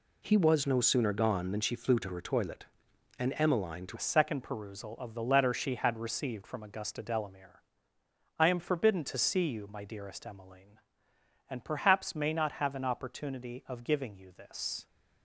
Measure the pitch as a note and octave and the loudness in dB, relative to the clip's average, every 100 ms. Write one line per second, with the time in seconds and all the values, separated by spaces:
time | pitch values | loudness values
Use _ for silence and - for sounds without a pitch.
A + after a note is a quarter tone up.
0 | _ _ - G#3+ D#3+ D#3 C#3 B2+ A#2 B2+ | _ _ 4 6 6 6 4 2 4 4
1 | G#2+ G2+ A2 F#2+ F2+ G#2 - A#2+ - A#2+ | 2 4 2 2 0 -2 -2 -2 4 4
2 | F#2+ F2+ - C3 F#2 - - _ _ _ | 2 -6 -2 0 0 -6 -16 _ _ _
3 | _ - B2+ C#3 D#3 B2 F2 E2+ F#2 A2 | _ -4 -2 2 2 2 0 -6 -8 -8
4 | - D#3 D3+ C#3+ - A#2 G2+ G2 A2+ A#2+ | 2 4 4 -2 -4 -8 -8 -10 -12 -10
5 | B2 A2+ A#2 C3+ B2+ A#2+ - B2 B2+ A2+ | -8 -4 2 4 4 0 -4 0 -2 -2
6 | A2+ - C3+ G#2+ - A#2 G#2+ G#2+ G#2+ - | -6 -4 -6 -6 -8 -10 -10 -8 -8 -8
7 | A2 A2+ G2+ F#2+ F#2 - _ _ _ _ | -4 -2 -4 -12 -20 -20 _ _ _ _
8 | _ _ _ - E3 F3+ - F3 A3 G3 | _ _ _ 2 2 2 0 4 4 2
9 | C#3+ C3 - F#3 E3+ A2+ G2+ G#2 G#2 G#2+ | -4 -2 0 0 0 -2 -6 -10 -8 -8
10 | G2+ - A2+ G2 F#2 F#2 G2 G#2 _ _ | -8 -10 -12 -12 -16 -20 -20 -20 _ _
11 | _ _ _ _ _ B2 - D3 G3 F#3+ | _ _ _ _ _ -10 -4 2 6 6
12 | - D#3 D3+ D#3+ D3+ - C#3+ C#3 C3 A#2+ | 4 -2 0 0 -2 0 -2 -2 -2 -2
13 | B2+ - C#3+ C3 B2 B2 - A#2+ A#2+ D3 | -6 -6 -6 -6 -8 -10 -8 -8 0 0
14 | B2 G2 F#2+ F2 G2+ - - - - _ | 0 -10 -18 -18 -16 -10 -8 -10 -14 _
15 | _ _ | _ _